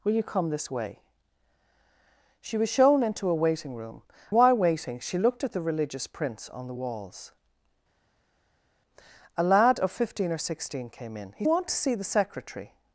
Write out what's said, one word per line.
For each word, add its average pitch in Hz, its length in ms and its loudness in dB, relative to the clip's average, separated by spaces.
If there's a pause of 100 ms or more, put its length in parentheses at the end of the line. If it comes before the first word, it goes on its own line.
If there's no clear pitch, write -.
"Will 214 100 0
you 220 100 0
come 175 260 -2
this 151 220 -4
way?" 110 320 -6 (1400)
She - 160 -6
was 220 120 2
shown 269 340 6
into 214 260 -2
a 170 60 4
waiting 156 400 0
room, 113 260 -12 (320)
while 247 240 6
waiting 160 420 0
she - 200 -6
looked 240 240 0
at 269 100 -4
the 180 80 -2
religious 156 460 -2
prints 123 420 -8
on 127 180 -10
the 123 120 -10
walls. 110 540 -10 (2000)
A 170 60 0
lad 208 340 6
of 180 140 0
fifteen 202 400 -2
or 160 80 -4
sixteen 127 500 -8
came 113 260 -12
in. 101 180 -10
He 214 120 -8
want 349 220 2
to - 80 -4
see 262 180 -2
the 196 100 -4
secretary?" 131 680 -4 (200)